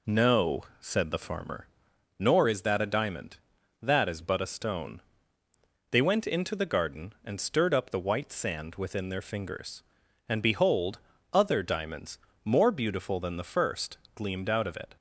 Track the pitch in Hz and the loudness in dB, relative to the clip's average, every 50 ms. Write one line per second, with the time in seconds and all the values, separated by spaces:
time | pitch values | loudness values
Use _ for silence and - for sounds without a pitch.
0 | _ 107 104 110 120 123 123 110 90 82 71 - - - - _ - - - 104 | _ 2 4 4 6 6 6 6 4 2 0 -2 -6 -10 -20 _ -12 -2 0 0
1 | 87 78 80 80 - - 85 85 85 - - - - _ _ _ _ _ _ _ | 0 0 -2 -4 -4 -6 -8 -8 -6 -8 -10 -10 -12 _ _ _ _ _ _ _
2 | _ _ _ - 95 117 151 185 156 117 107 95 - 107 104 104 107 104 104 107 | _ _ _ 0 2 4 4 6 4 4 0 0 0 0 2 2 0 0 2 0
3 | 110 104 87 71 50 - - - _ _ _ _ _ _ _ _ - 120 143 139 | 0 0 -4 -8 -10 -14 -20 -20 _ _ _ _ _ _ _ _ 0 2 2 2
4 | 110 92 85 78 82 - 95 92 95 - - - - 113 98 87 73 57 55 57 | 2 0 -2 -6 -2 0 0 0 0 -6 -6 -6 -4 -4 -4 -4 -6 -8 -12 -14
5 | _ _ _ _ _ _ _ _ _ _ _ _ _ _ _ _ _ _ - 120 | _ _ _ _ _ _ _ _ _ _ _ _ _ _ _ _ _ _ 4 4
6 | 135 175 208 226 - - 165 175 180 - 220 190 196 - - 90 85 76 69 - | 4 6 2 2 0 0 -2 -2 -2 -2 -2 -4 -2 0 2 0 0 0 -4 -8
7 | 80 104 - _ _ - 104 98 - - - 151 170 180 160 131 - - - 95 | -12 -12 -12 _ _ -10 -8 -6 -6 -2 2 2 2 4 2 2 0 0 -4 -2
8 | 90 95 107 127 147 _ - - - 107 82 78 78 80 - - 95 90 - 101 | 0 0 0 0 -2 _ -10 -4 -4 -4 -4 -4 -6 -10 -6 -6 -6 -4 -4 -4
9 | 92 92 92 95 - - - 101 98 92 - - - - - - _ _ _ _ | -4 -2 -4 -6 -6 -6 -6 -6 -6 -6 -8 -10 -10 -14 -14 -16 _ _ _ _
10 | _ _ _ _ _ - 113 110 107 113 104 - 185 190 143 95 87 92 113 - | _ _ _ _ _ -2 -2 2 2 2 4 4 4 4 4 2 0 -2 -6 -8
11 | _ _ _ _ _ _ - 185 208 196 156 110 92 - 90 80 80 78 78 76 | _ _ _ _ _ _ 4 4 4 4 2 0 0 0 -2 -2 -2 -6 -8 -10
12 | - - - _ _ _ _ _ _ 107 113 147 208 240 208 143 117 107 95 92 | -10 -12 -16 _ _ _ _ _ _ 2 4 6 6 4 2 0 -2 -2 -2 -4
13 | - - 98 90 87 87 87 85 87 - - 175 160 95 - - - - - _ | -4 -2 -4 -2 -2 -4 -4 -6 -8 -2 0 0 0 0 -2 -6 -8 -10 -12 _
14 | _ _ _ - 107 101 95 92 95 110 110 113 110 92 80 - - - - _ | _ _ _ -6 -6 -4 -4 -4 -2 0 0 0 0 -2 -6 -8 -12 -14 -14 _